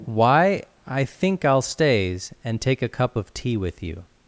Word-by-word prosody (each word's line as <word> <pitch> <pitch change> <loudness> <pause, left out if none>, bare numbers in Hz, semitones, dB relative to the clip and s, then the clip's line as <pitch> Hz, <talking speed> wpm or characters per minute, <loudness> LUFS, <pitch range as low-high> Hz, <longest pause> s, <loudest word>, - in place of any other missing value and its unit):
"Why, 145 - +4 0.2
I 135 +1 -1
think 185 +3 -2
I'll 135 -1 +5
stays 110 - 0
and 115 -1 -4
take 130 +2 0
a 120 - -1
cup 125 -1 -2
of 95 -4 -5
tea 120 -3 -3
with 90 -2 -6
you. 85 +1 -10
125 Hz, 185 wpm, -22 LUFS, 100-135 Hz, 0.2 s, I'll